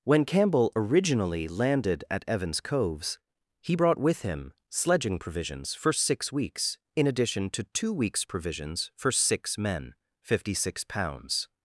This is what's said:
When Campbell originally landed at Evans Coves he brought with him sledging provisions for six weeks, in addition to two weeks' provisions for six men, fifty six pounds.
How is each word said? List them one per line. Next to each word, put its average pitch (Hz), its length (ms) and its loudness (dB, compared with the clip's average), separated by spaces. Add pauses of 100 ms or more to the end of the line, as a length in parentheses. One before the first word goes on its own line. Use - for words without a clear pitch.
When 147 220 6
Campbell 170 500 4
originally 110 720 2
landed 101 600 0
at 95 180 -4
Evans 92 320 -2
Coves 90 600 -2 (440)
he 175 120 0
brought 170 260 4
with 156 220 2
him 73 320 -6 (160)
sledging 131 500 0
provisions 73 560 -6
for - 160 0
six - 420 -2
weeks, - 460 -4 (180)
in 147 120 4
addition 120 420 0
to - 140 -6 (100)
two 220 180 -2
weeks' 135 320 0
provisions 80 720 -6
for - 160 -2
six - 480 0
men, 87 360 -4 (280)
fifty 101 380 -2
six - 240 -4
pounds. 71 640 -6 (160)